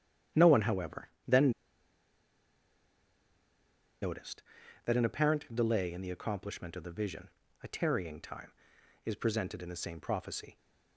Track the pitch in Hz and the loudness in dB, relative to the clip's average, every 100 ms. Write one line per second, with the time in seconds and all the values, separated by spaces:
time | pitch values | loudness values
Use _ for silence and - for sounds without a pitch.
0 | _ _ _ 156 170 123 107 95 85 - | _ _ _ 6 8 8 4 -2 -4 -10
1 | - _ - 127 143 - _ _ _ _ | -16 _ 2 4 6 2 _ _ _ _
2 | _ _ _ _ _ _ _ _ _ _ | _ _ _ _ _ _ _ _ _ _
3 | _ _ _ _ _ _ _ _ _ _ | _ _ _ _ _ _ _ _ _ _
4 | 95 - - - _ - - - - 120 | -4 -4 -10 -16 _ -20 -20 -8 0 2
5 | 117 - 151 156 - 117 113 110 90 87 | 2 2 2 2 -2 -2 2 2 0 -4
6 | 92 90 - 101 101 - 87 85 85 87 | -6 -4 -4 -4 -6 -8 -10 -10 -10 -6
7 | 104 - - _ _ _ - - 160 123 | -6 -6 -16 _ _ _ -12 -4 0 0
8 | 87 76 - - - _ _ _ _ _ | -4 -10 -12 -14 -14 _ _ _ _ _
9 | - 104 117 107 92 92 87 87 95 82 | -8 -2 -2 -2 -4 -6 -8 -8 -8 -8
10 | - 98 - - - - _ _ _ | -4 -4 -4 -12 -12 -20 _ _ _